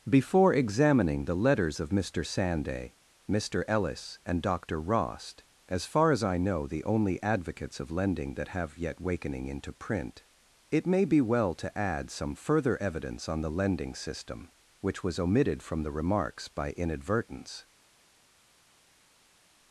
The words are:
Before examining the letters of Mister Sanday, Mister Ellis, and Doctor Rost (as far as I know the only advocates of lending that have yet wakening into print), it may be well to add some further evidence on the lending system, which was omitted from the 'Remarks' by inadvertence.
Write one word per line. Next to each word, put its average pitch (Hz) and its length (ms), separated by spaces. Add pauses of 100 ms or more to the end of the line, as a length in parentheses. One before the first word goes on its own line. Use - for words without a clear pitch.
Before 170 420
examining 110 720
the 85 100
letters 101 440
of 80 120
Mister 92 320
Sanday, 78 720 (320)
Mister 98 400
Ellis, 98 580
and 87 160
Doctor 87 400
Rost 82 640 (260)
(as 92 160
far 156 260
as 113 120
I 92 160
know 90 260
the 76 200
only 104 360
advocates 85 580
of 69 120
lending 82 420
that 73 140
have 85 320
yet 80 200
wakening 73 460
into 69 260
print), - 520 (480)
it 151 160
may 185 180
be 156 160
well 110 320
to - 240
add 80 320
some 71 240
further 139 480
evidence 71 480
on 80 120
the 80 100
lending 80 420
system, - 580 (280)
which - 240
was 90 140
omitted 92 440
from 80 200
the 76 100
'Remarks' 78 560
by 73 300
inadvertence. 82 880 (2000)